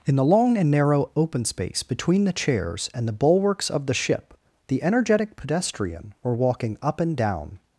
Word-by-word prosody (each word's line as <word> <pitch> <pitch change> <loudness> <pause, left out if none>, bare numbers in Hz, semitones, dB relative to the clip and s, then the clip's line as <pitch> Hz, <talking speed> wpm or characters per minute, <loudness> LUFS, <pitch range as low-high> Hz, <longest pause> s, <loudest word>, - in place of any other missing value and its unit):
In 145 - +2
the 135 -1 +3
long 230 - +5
and 170 -7 +2
narrow 145 0 +3
open 150 -6 0
space 95 -3 -3
between 170 - +1
the 185 - 0
chairs 100 - -2
and 120 -3 -4
the 115 - -3
bulwarks 185 - +2
of 150 -3 -3
the 130 - -1
ship, - - -2 0.3
the 130 +1 -2
energetic 215 +2 +2
pedestrian 110 - -5
were 125 -2 -1
walking 120 -3 -1
up 150 +4 -2
and 165 -2 -1
down. 95 - -4
145 Hz, 185 wpm, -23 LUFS, 115-175 Hz, 0.3 s, long